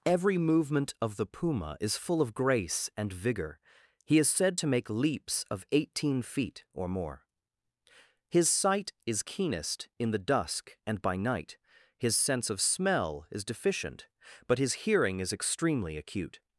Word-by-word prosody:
Every 180 Hz, +3 st, +3 dB
movement 160 Hz, -3 st, +2 dB
of 115 Hz, -3 st, -3 dB
the 110 Hz, -, -2 dB
puma 100 Hz, -, -4 dB
is 105 Hz, -1 st, +1 dB
full 170 Hz, -3 st, -1 dB
of 125 Hz, -8 st, 0 dB
grace 130 Hz, -8 st, +1 dB
and 105 Hz, -1 st, -4 dB
vigor; 90 Hz, -6 st, -4 dB, 0.5 s
he 155 Hz, -, +6 dB
is 150 Hz, -4 st, +7 dB
said 185 Hz, -1 st, +4 dB
to 165 Hz, -, 0 dB
make 125 Hz, -4 st, 0 dB
leaps 140 Hz, +8 st, 0 dB
of 100 Hz, -3 st, -7 dB
eighteen 145 Hz, -2 st, +1 dB
feet 115 Hz, -, -5 dB
or 90 Hz, -, -6 dB
more. 90 Hz, -6 st, -6 dB, 1.0 s
His 175 Hz, -1 st, +5 dB
sight 195 Hz, +3 st, +4 dB
is 115 Hz, -3 st, 0 dB
keenest -, -, -3 dB
in 115 Hz, -2 st, -1 dB
the 110 Hz, -, 0 dB
dusk 95 Hz, -, -1 dB
and 105 Hz, -3 st, -4 dB
by 95 Hz, -1 st, 0 dB
night; 95 Hz, -, -3 dB, 0.4 s
his 115 Hz, -4 st, +3 dB
sense 125 Hz, -4 st, +3 dB
of 95 Hz, -3 st, -3 dB
smell 135 Hz, -, +2 dB
is 100 Hz, -1 st, -7 dB
deficient 155 Hz, -, -3 dB, 0.4 s
but 125 Hz, +1 st, +4 dB
his 135 Hz, -3 st, 0 dB
hearing 95 Hz, -, +2 dB
is 90 Hz, -, -1 dB
extremely 125 Hz, -, 0 dB
acute. 75 Hz, -, -8 dB
120 Hz, 160 wpm, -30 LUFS, 100-160 Hz, 1.0 s, is